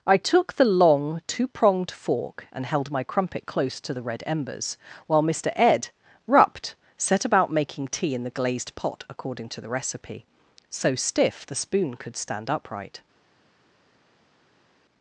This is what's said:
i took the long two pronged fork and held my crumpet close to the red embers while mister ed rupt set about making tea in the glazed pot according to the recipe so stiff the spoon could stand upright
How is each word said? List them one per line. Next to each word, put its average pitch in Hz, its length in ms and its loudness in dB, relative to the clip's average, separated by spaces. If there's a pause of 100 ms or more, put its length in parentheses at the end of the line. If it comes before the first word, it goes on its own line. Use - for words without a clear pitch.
i 294 100 8
took 349 380 2
the 277 100 6
long 165 640 4
two - 180 -2
pronged 185 460 2
fork - 640 -4
and 127 100 -6
held 139 260 -2
my 135 140 -2
crumpet - 420 -4
close - 360 -4
to - 100 -8
the 127 100 -6
red 117 240 -8
embers 127 520 -6 (300)
while 156 140 4
mister 156 340 -2
ed 170 340 4 (360)
rupt - 480 4 (220)
set - 300 0
about 202 260 4
making 147 360 -2
tea 147 260 -4
in 123 100 -4
the 123 60 -4
glazed 127 460 -4
pot - 340 -6
according 117 400 -10
to - 100 -12
the 110 80 -14
recipe 117 560 -8 (460)
so 135 260 0
stiff - 500 0
the 135 100 -10
spoon 165 400 -2
could 120 200 -14
stand 110 340 -8
upright 101 520 -8 (2000)